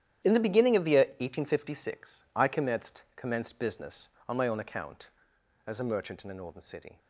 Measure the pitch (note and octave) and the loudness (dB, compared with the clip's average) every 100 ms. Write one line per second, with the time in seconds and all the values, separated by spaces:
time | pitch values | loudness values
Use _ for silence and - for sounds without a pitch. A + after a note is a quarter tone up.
0 | _ _ G3+ A3+ A3 G3 B3 G#3+ E3 C#3+ | _ _ 2 4 6 4 6 4 6 6
1 | - - B2+ - C#3+ D3 - D3 - - | 6 0 -6 -4 -2 -2 -2 -8 -8 -10
2 | - - _ A2 C3 D#3 C3+ A2+ - - | -16 -20 _ 0 2 2 -2 -4 -6 -16
3 | _ - B2+ A#2 A#2 - A2+ - D2 - | _ -12 -6 -4 -6 -6 -6 -6 -14 -14
4 | - _ - B2 B2 G#2+ G#2 A2 D2+ - | -18 _ -8 -2 -2 -2 -6 -8 -10 -14
5 | - _ _ _ _ _ - A2 B2 G#2 | -20 _ _ _ _ _ -12 -6 -4 -4
6 | - F#2 G2 F#2+ F2 E2+ - F2 D#2+ - | -6 -14 -12 -12 -14 -14 -16 -16 -18 -20